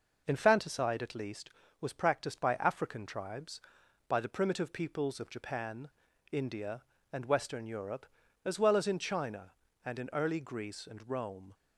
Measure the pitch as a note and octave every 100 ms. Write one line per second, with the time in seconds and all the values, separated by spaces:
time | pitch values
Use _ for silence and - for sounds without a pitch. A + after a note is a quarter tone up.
0 | _ _ - C#3 G#3+ A3 - - A#2+ A#2
1 | A#2+ A2+ G2+ G#2 - - - _ C#3 -
2 | E3+ D3 C#3+ - C3+ - F3+ - A2+ A2+
3 | G2+ A2+ F#2+ A#2 D#3+ - - - _ _
4 | _ A#2+ A2+ - G3 F#3 E3 - E3 -
5 | C#3 C3 A#2 - - B2+ A2+ A2+ C#3+ _
6 | _ _ _ D3 C3 A2 G2+ A#2+ _ _
7 | _ C3+ A#2+ C#3+ - B2 A2+ A2+ G2 B2
8 | - _ _ _ F#3+ F#3 G#3+ G#3 F#3+ F#3
9 | - F3 C3+ G2+ F#2 _ _ _ B2+ B2
10 | B2+ D3 D#3+ E3 C3 A#2+ G#2 G2+ - A2
11 | A2 C3 A2 F#2+ F#2+ G2+ _